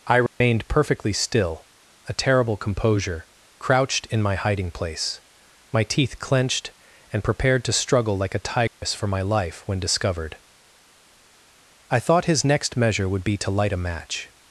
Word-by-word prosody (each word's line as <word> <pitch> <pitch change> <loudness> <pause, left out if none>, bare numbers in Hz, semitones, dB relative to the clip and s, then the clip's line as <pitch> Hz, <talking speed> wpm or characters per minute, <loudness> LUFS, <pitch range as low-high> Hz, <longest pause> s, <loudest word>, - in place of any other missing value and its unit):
I - - +5
remained 120 -2 +3
perfectly 145 -8 +1
still, 80 -3 0 0.4
a - - -4
terrible 125 -5 +3
composure, 100 -5 -1 0.3
crouched 130 0 +2
in 110 -3 -1
my 100 -1 +1
hiding 100 -1 -1
place, 80 0 -4 0.5
my 110 - +3
teeth 130 +3 0
clenched, 130 -3 0 0.4
and 105 -2 -2
prepared 130 +3 +2
to - - 0
struggle 115 -7 +3
like 95 -1 -3
a - - -2
tigress - - -1
for - - -5
my 95 -2 -2
life 95 -3 -2
when 100 -2 -3
discovered. 85 -3 -1 1.5
I 125 - +4
thought 170 +9 +3
his 165 -7 +3
next 145 +1 +2
measure 110 -5 +2
would 95 0 -3
be 105 +2 0
to 95 - -3
light 100 +1 +1
a - - -2
match. 85 -3 -6
105 Hz, 155 wpm, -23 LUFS, 95-125 Hz, 1.5 s, I